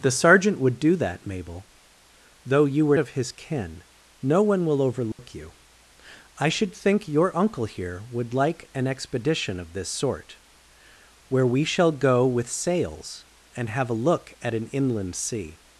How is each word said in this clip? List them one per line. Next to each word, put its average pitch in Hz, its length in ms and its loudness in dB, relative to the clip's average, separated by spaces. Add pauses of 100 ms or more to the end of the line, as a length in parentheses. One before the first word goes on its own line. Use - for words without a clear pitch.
"The 135 80 2
Sergeant 180 500 6
would 127 200 2
do 160 160 4
that, 95 320 -6
Mabel, 90 400 -10 (760)
though 139 220 4
you 147 220 2
were 143 120 6
of 143 120 0
his 127 200 -4
kin. 85 540 -8 (360)
No 151 220 4
one 202 220 2
will 147 180 2
overlook 123 500 -4
you. 78 200 -16 (880)
I 143 100 0
should 180 260 -2
think 202 320 0
your 160 300 2
uncle 175 300 0
here 90 440 -8
would 120 240 -4
like 143 400 0
an 131 140 -2
expedition 131 720 -4
of 82 120 -14
this 92 160 -6
sort, - 500 -6 (920)
where 131 180 2
we 127 160 2
shall 165 300 2
go 127 340 4
with 120 220 0
sails, 110 760 -6 (300)
and 117 140 -6
have 120 200 -4
a 123 40 -2
look 139 500 -2
at 117 120 -4
an 113 140 -4
inland 117 460 -2
sea?" 85 460 -8 (200)